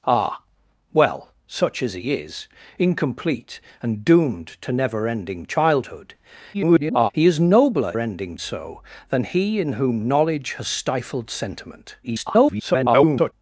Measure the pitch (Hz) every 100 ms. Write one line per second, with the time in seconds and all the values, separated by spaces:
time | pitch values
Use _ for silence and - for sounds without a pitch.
0 | - 120 90 - _ _ _ _ _ 156
1 | 131 69 - _ _ - 170 - 127 92
2 | 113 120 78 - - - - - 180 160
3 | 143 123 170 131 - - - - 117 107
4 | 107 170 151 87 82 - - 123 131 110
5 | 113 117 90 90 - - 160 147 - 76
6 | - - _ - - 202 175 165 151 123
7 | 110 - 170 151 175 208 285 175 98 110
8 | 117 90 92 80 - 87 78 - - -
9 | - 131 113 180 202 220 156 110 131 117
10 | 113 143 160 151 127 - 107 - - 127
11 | - 135 110 - 104 90 - - - -
12 | - 113 - 220 285 208 - 151 131 123
13 | 160 135 139 _